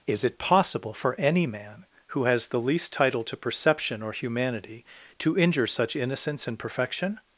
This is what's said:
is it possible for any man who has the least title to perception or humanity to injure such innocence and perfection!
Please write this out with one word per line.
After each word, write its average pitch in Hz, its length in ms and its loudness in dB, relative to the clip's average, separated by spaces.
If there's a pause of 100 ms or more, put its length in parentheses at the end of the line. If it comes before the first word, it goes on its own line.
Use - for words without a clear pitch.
is 107 160 0
it 123 160 0
possible 180 540 2
for - 260 -2
any 160 280 2
man 104 380 -12 (220)
who 131 180 -2
has 123 220 4
the 123 120 -2
least 139 320 0
title 127 320 2
to - 160 -6
perception 131 640 0
or 110 100 -6
humanity 117 760 -4 (340)
to 160 180 2
injure 165 300 4
such - 280 0
innocence 135 520 -2
and 117 100 -6
perfection! 131 640 -4 (200)